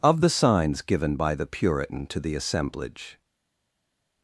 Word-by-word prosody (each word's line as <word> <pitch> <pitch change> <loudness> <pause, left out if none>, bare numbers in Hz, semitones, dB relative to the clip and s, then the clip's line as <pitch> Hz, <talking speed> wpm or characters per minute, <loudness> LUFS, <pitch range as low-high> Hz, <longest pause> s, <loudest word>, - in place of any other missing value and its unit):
Of 155 +2 +6
the 175 - +6
signs 80 - +3
given 75 -2 -1
by 75 -1 0
the - - -4
Puritan 70 - -2
to - - -6
the 80 -2 -4
Assemblage. 70 -3 -5
80 Hz, 140 wpm, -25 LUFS, 75-115 Hz, -, Of